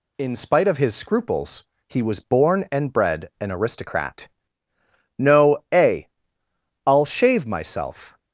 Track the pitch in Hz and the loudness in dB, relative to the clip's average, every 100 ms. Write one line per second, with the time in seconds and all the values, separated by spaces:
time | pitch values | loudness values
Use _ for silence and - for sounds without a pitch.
0 | _ - 131 120 - 151 196 143 131 - | _ -8 -6 -6 0 2 2 2 0 -2
1 | - 214 - 80 73 - _ _ _ 131 | -4 -4 -2 -6 -4 -12 _ _ _ -4
2 | 110 107 _ 127 151 190 - 139 143 120 | -4 -6 _ 2 2 0 -2 -4 -2 0
3 | 92 80 82 _ 104 92 113 - - 87 | 0 -2 -8 _ -8 -4 -4 -6 -6 -6
4 | 69 - - _ _ _ _ _ _ _ | -6 -12 -20 _ _ _ _ _ _ _
5 | _ - 139 147 147 143 _ 175 143 82 | _ -2 4 6 4 2 _ 2 2 0
6 | - _ _ _ _ _ _ _ - 139 | -10 _ _ _ _ _ _ _ 2 2
7 | 147 - 247 247 117 90 78 - 67 - | 2 0 2 2 -2 -8 -6 -8 -8 -12
8 | - _ _ | -20 _ _